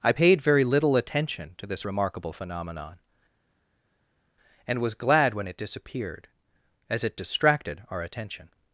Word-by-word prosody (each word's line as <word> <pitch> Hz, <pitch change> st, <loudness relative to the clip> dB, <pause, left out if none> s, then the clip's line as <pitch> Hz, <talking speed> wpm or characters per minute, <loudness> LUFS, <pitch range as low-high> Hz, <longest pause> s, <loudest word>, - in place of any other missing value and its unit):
I -, -, +5 dB
paid 170 Hz, +1 st, +6 dB
very 145 Hz, -1 st, +5 dB
little 140 Hz, +2 st, +3 dB
attention 125 Hz, -, -2 dB
to 100 Hz, -, -12 dB
this 95 Hz, 0 st, -5 dB
remarkable 95 Hz, -5 st, -4 dB
phenomenon, 85 Hz, -2 st, -10 dB, 1.7 s
and 120 Hz, 0 st, -1 dB
was 115 Hz, -2 st, -1 dB
glad 135 Hz, 0 st, +4 dB
when 100 Hz, -2 st, -5 dB
it 90 Hz, -, -12 dB
disappeared, -, -, -8 dB, 0.6 s
as -, -, -2 dB
it -, -, -2 dB
distracted 150 Hz, -9 st, +1 dB
our 90 Hz, -, -5 dB
attention. 105 Hz, +4 st, -10 dB
105 Hz, 135 wpm, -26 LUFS, 90-145 Hz, 1.7 s, paid